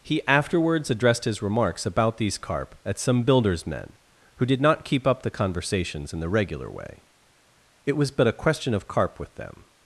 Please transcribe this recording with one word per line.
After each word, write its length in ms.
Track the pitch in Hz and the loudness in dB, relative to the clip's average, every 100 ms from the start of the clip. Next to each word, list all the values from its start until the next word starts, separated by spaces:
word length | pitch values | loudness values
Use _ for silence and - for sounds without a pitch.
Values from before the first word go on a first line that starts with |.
He 240 | - 156 - | -2 -2 4
afterwards 600 | 139 143 175 165 165 147 | 2 4 2 2 0 0
addressed 360 | 110 120 117 | 2 2 2
his 160 | 117 104 | -2 -2
remarks 440 | 101 110 101 - | -2 2 0 0
about 320 | 107 87 113 - | -2 0 0 0
these 200 | 104 - | -4 -4
carp 380 | - 78 67 - | -6 -6 -6 -10
at 120 | 95 98 | -8 -2
some 260 | - 123 | 2 2
builder's 440 | 120 131 104 85 - | 4 4 4 0 -4
men 260 | 65 50 - _ _ _ - | -8 -10 -20 _ _ _ -4
who 80 | |
did 160 | 127 131 | 0 4
not 240 | 147 156 | 4 2
keep 200 | - 139 | 0 0
up 180 | 135 123 | 2 0
the 80 | 110 | -4
conversations 840 | - 98 87 - 98 87 78 73 | -2 -2 -2 -2 -2 -2 -6 -8
in 60 | 82 | -6
the 100 | 82 | -2
regular 400 | 107 95 73 57 | 0 0 -6 -10
way; 340 | 50 50 50 _ _ _ _ _ _ _ _ | -12 -14 -18 _ _ _ _ _ _ _ _
it 120 | - 147 | -4 0
was 140 | 139 | 0
but 160 | - 120 | 2 2
a 60 | |
question 400 | - 156 151 - | 2 -2 -2 -2
of 140 | 104 - | -2 -2
carp 320 | - 92 - | 0 0 -2
with 160 | 71 | -14
them. 300 | - - - - _ | -12 -14 -16 -20 _